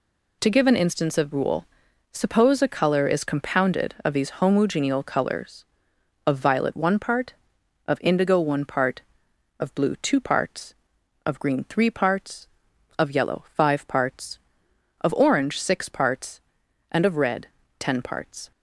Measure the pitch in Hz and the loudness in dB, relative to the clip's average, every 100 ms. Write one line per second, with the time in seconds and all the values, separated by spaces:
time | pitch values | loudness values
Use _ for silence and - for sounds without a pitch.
0 | _ _ _ _ 220 254 262 240 175 - | _ _ _ _ 2 4 4 4 2 -2
1 | 160 165 147 143 - 78 - _ _ _ | -2 -2 -2 -2 -2 -2 -6 _ _ _
2 | _ - - 226 240 277 262 - 156 147 | _ -6 -2 4 4 4 0 2 2 2
3 | 143 - - 147 - 185 190 170 - - | 0 -2 -2 -6 -2 0 2 0 -4 -4
4 | 156 143 139 - 190 202 208 165 139 135 | -2 -2 -4 0 2 4 2 0 -2 -2
5 | - 135 127 - - - _ _ _ _ | -2 -2 -2 -6 -8 -20 _ _ _ _
6 | _ _ - 139 143 135 - - 160 208 | _ _ -2 2 2 2 -2 -2 0 0
7 | - 240 254 _ _ _ _ _ - 147 | 0 -2 -4 _ _ _ _ _ -6 -2
8 | 170 180 185 185 156 143 143 - 131 - | 0 2 2 2 2 -2 -2 -2 -2 -2
9 | _ _ _ _ _ _ 139 - 139 - | _ _ _ _ _ _ -8 -2 -2 -2
10 | - 277 - - - - - _ _ _ | -2 -2 2 0 0 -10 -20 _ _ _
11 | _ _ - 139 147 131 - - 226 - | _ _ -6 -2 -2 -2 -4 0 0 2
12 | 190 190 - - - _ _ _ _ - | 0 0 -6 -18 -20 _ _ _ _ -2
13 | 147 139 127 - - - 151 143 - 135 | 0 0 -2 -4 -6 0 2 2 -2 -2
14 | 127 - - - _ _ _ _ _ _ | -2 -6 -16 -16 _ _ _ _ _ _
15 | 165 - 294 180 139 - - 185 - - | -2 4 4 4 0 -4 -2 -4 -4 0
16 | 135 127 - - _ _ _ _ _ 165 | 0 0 -10 -18 _ _ _ _ _ 0
17 | 196 151 131 113 - _ _ _ - 127 | 2 2 -2 -2 -12 _ _ _ -4 -4
18 | - 65 - - - _ | -4 -10 -10 -18 -20 _